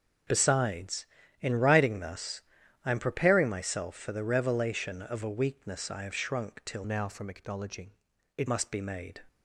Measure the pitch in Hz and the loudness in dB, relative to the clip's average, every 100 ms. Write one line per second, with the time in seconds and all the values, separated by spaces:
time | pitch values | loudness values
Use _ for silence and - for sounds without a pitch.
0 | _ _ _ 117 - 135 120 87 92 - | _ _ _ 2 4 4 2 -2 -8 -12
1 | - - - _ 135 120 131 156 135 104 | -12 -20 -20 _ -2 4 8 8 8 0
2 | 82 - - - _ _ - _ 127 120 | -8 -8 -10 -12 _ _ -20 _ -2 0
3 | 131 - 175 196 131 95 - - 90 - | 0 4 6 6 4 0 -4 -4 -6 -8
4 | - 107 107 127 127 120 117 107 - 90 | -6 -4 0 2 2 0 0 -2 -6 -8
5 | 98 117 107 104 135 135 - 90 - 95 | -6 -4 -4 0 -2 -2 -10 -8 -8 -8
6 | 98 - - 131 104 - - 104 101 107 | -6 -6 -4 -4 -6 -10 -10 -8 -4 -2
7 | 101 - 101 92 - 101 101 - 95 _ | -4 -6 -10 -10 -10 -8 -8 -10 -16 _
8 | _ _ _ - 123 117 - 104 98 95 | _ _ _ -6 -2 -2 -2 -4 -4 -6
9 | 87 - - _ | -10 -14 -20 _